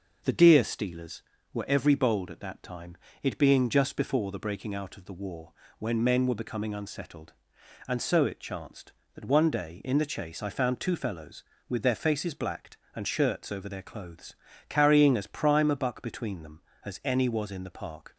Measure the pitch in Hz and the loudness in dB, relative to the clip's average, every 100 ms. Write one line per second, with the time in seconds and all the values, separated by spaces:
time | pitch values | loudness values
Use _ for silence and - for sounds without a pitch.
0 | _ _ - 107 170 151 110 - 98 85 | _ _ -4 8 10 10 6 -4 -6 -6
1 | 85 - _ _ _ 120 - 139 147 139 | -12 -14 _ _ _ -8 0 2 4 4
2 | 123 107 90 85 95 - - 87 87 87 | 4 2 -4 -10 -12 -12 -12 -12 -12 -16
3 | - _ 139 - 139 135 123 139 135 - | -20 _ -4 4 4 6 4 2 0 -2
4 | 131 131 98 95 107 101 110 101 95 - | 0 0 -2 -4 -4 -4 -4 -6 -6 -12
5 | 90 90 98 85 80 _ - _ 110 113 | -14 -8 -8 -8 -14 _ -20 _ -2 2
6 | 123 127 127 110 113 110 107 104 101 - | 2 2 2 -2 -4 -6 -6 -6 -8 -12
7 | 92 78 80 _ _ _ - - - 127 | -14 -14 -18 _ _ _ -20 -20 -6 -6
8 | - 170 120 92 - 90 78 - - _ | 2 2 2 0 -8 -8 -8 -16 -20 _
9 | _ - 107 147 160 117 82 87 - 139 | _ -14 2 4 4 0 -6 -10 -2 0
10 | 147 - 85 - 104 - 127 127 - 175 | 0 -4 -8 -6 -6 -2 -2 0 -4 -2
11 | 120 87 78 - _ _ _ 120 123 110 | -4 -6 -12 -18 _ _ _ 0 0 0
12 | 160 147 170 139 104 82 - - _ - | 0 -2 -4 -4 -6 -6 -12 -20 _ -8
13 | 101 - 139 101 - 98 92 95 - 113 | -6 0 0 0 -6 -6 -6 -8 -10 -12
14 | 87 82 - - _ - _ 151 147 151 | -12 -14 -20 -20 _ -20 _ 2 6 8
15 | 147 120 - - 151 147 151 143 127 - | 6 4 -2 0 2 4 2 0 -2 -4
16 | 117 - 110 90 78 78 _ _ 101 - | -10 -6 -6 -6 -10 -18 _ _ -12 -6
17 | 135 127 127 113 104 95 92 - 92 78 | -2 0 0 0 -4 -6 -10 -10 -10 -10
18 | - | -16